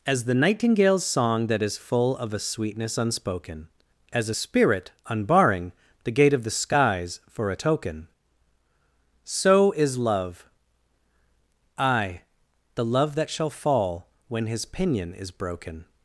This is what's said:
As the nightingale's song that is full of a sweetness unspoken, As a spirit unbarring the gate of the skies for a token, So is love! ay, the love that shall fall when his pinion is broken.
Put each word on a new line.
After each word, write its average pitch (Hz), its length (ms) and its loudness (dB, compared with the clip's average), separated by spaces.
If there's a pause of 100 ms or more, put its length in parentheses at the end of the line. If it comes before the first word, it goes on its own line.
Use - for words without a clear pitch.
As 131 160 0
the 123 100 0
nightingale's 196 720 4
song 113 420 0
that 110 140 0
is 104 160 -2
full 127 400 0
of 113 160 -8
a 104 60 -4
sweetness 110 580 -6
unspoken, 90 680 -6 (440)
As 113 180 -2
a 107 60 -4
spirit 131 600 0 (160)
unbarring 107 640 2 (320)
the 123 80 -4
gate 143 200 6
of 120 120 -2
the 110 60 -4
skies 101 680 0 (100)
for 104 220 -4
a 92 60 -4
token, 90 540 -4 (1160)
So 196 480 4
is 143 260 0
love! 98 460 -2 (1300)
ay, 110 440 0 (540)
the 123 100 -2
love 139 300 0
that 156 140 -2
shall 156 200 -4
fall 98 600 -2 (180)
when 113 200 -4
his 113 180 -6
pinion 107 480 -4
is 98 180 -12
broken. 87 540 -10 (180)